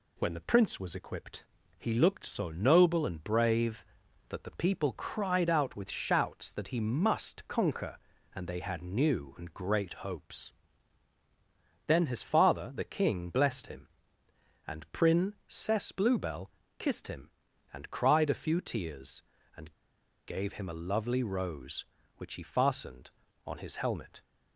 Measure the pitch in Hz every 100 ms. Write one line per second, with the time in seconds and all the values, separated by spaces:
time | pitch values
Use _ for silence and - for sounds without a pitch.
0 | _ - 95 85 - 240 226 - 92 92
1 | - 90 - - - _ _ _ 120 113
2 | 170 - - - 87 82 113 170 180 170
3 | 131 82 90 113 117 113 117 110 - -
4 | _ _ _ 87 - - 185 196 143 -
5 | - - 196 180 170 165 135 - 95 -
6 | - 170 98 - - - 95 123 107 135
7 | 208 143 - - - - 180 - 82 -
8 | _ _ _ 98 87 90 92 85 87 101
9 | 156 98 69 - 85 - 92 104 92 -
10 | 98 87 _ - - _ _ _ _ _
11 | _ _ _ _ _ _ _ _ - 165
12 | 151 123 - 156 185 90 95 139 92 -
13 | 190 92 87 123 139 - - 67 - _
14 | _ _ _ _ _ _ - 78 - -
15 | 165 170 190 - _ - - 220 - -
16 | 214 240 85 78 95 _ _ _ 294 -
17 | - 76 67 _ _ _ _ 69 - -
18 | 123 156 151 - - 170 - 117 82 69
19 | 67 - _ _ _ - 78 _ _ _
20 | _ _ - 90 98 - 92 82 87 104
21 | 110 127 117 95 92 76 64 - - _
22 | _ _ 90 - 82 - 139 131 - 64
23 | 65 _ _ _ - 80 87 - 131 95
24 | 64 - _ _ _